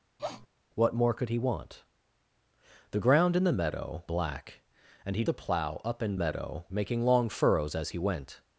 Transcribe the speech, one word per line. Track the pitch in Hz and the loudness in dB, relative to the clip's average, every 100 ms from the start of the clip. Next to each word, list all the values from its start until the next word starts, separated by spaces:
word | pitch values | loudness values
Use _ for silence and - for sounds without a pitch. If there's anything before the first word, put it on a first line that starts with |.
| _ _ - - - _ _ | _ _ -10 -10 -20 _ _
What | - 117 | 0 2
more | 117 120 | 4 0
could | 113 117 | 2 -2
he | 117 | 0
want? | 123 85 - - _ _ _ _ _ _ _ _ _ - _ | 0 -2 -6 -18 _ _ _ _ _ _ _ _ _ -20 _
The | 107 | 0
ground | 104 147 180 | 4 6 4
in | 175 | 4
the | 185 | 2
meadow | 107 80 71 67 73 - | 2 0 -2 -6 -8 -4
black, | 85 80 71 - - _ _ - - 98 | -2 -2 -6 -12 -20 _ _ -20 -10 -4
and | 98 | 0
he | |
the | 113 | -2
plow | - - 87 76 76 | -2 -2 0 0 -4
up | 117 - | -6 -4
and | 110 | -4
meadow, | 92 82 71 71 69 - | 0 -2 -2 -6 -8 -6
making | 98 101 117 | -4 -2 0
long | 120 123 120 | 4 4 2
furrows | - 135 90 76 | 2 2 4 0
as | 82 78 | -4 -6
he | 87 | -2
went. | 95 82 78 - _ | -2 -2 -8 -18 _